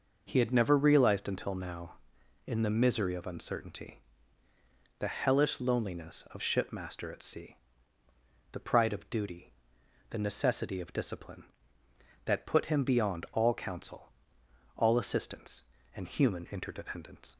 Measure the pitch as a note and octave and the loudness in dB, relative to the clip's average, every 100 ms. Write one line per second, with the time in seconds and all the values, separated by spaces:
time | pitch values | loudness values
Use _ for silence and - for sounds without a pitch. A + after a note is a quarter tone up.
0 | _ _ - C3 A2+ B2 A#2 C#3+ D3 D3 | _ _ -2 0 2 2 4 4 6 6
1 | A#2+ G2+ - G2 G2+ F#2+ F2+ F2 E2+ - | 6 4 0 -4 -2 -4 -4 -8 -10 -14
2 | - _ - _ - A2+ A2 G#2+ B2 A2+ | -20 _ -20 _ -6 -2 0 4 2 2
3 | F#2 F2+ F#2 F2 - F2 E2+ - - - | 0 -2 -6 -8 -6 -6 -8 -12 -14 -16
4 | _ _ _ _ _ _ _ _ _ _ | _ _ _ _ _ _ _ _ _ _
5 | G#2 - - C#3 C#3+ - B2 B2 G#2 E2+ | -6 -2 2 4 2 0 0 0 0 -6
6 | E2 - - - - - - G2+ E2+ - | -8 -10 -10 -8 -2 -2 -2 -8 -8 -8
7 | E2+ E2 - E2+ E2+ - _ _ _ _ | -10 -4 -4 -4 -10 -20 _ _ _ _
8 | _ _ _ _ _ G2+ - A#2+ A2+ G2+ | _ _ _ _ _ -12 2 4 4 -2
9 | - A2 G2+ F2 - _ _ _ _ _ | -4 -4 -4 -8 -16 _ _ _ _ _
10 | _ G#2+ G#2 - C3 - - F#2+ F2 - | _ -2 0 4 2 2 -2 -4 -4 -4
11 | F#2+ G2 - F2 - _ _ _ _ _ | -4 -6 -10 -16 -18 _ _ _ _ _
12 | - _ - G2+ - D#3 - D3 B2+ A#2+ | -20 _ -2 -2 2 0 2 0 4 2
13 | G#2 F2 - A2+ A#2 A2+ - F2 - - | 2 -2 -4 2 2 2 -6 -6 -8 -12
14 | - _ _ _ _ _ _ - A2+ A#2 | -18 _ _ _ _ _ _ 2 4 4
15 | - A#2 - - - - - _ _ - | 2 0 -2 -8 -8 -8 -8 _ _ -10
16 | F2+ - C3 F2+ F2 G2 - F#2 - F2 | -8 2 2 2 -8 -8 -8 -8 -10 -10
17 | D#2+ E2+ - | -12 -6 -6